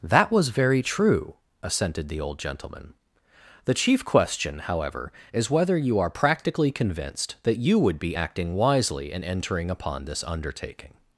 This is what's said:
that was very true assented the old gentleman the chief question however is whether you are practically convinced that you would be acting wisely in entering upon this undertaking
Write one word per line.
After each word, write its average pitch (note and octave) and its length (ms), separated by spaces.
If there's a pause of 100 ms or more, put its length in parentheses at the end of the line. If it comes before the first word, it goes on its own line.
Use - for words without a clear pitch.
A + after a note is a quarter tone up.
that B2+ 280
was F#3 180
very C3 320
true - 540 (260)
assented D#2+ 480
the D2+ 100
old D2 200
gentleman - 560 (680)
the B2+ 100
chief C4 280
question - 560
however D2+ 520 (200)
is A2+ 200
whether F3 260
you B2 220
are F2 100
practically D3+ 640
convinced D#2+ 720
that A2+ 140
you D3 200
would G2 220
be E2 180
acting E2+ 400
wisely G2+ 560
in F2 120
entering F2+ 460
upon C#2+ 360
this D2 180
undertaking - 680 (240)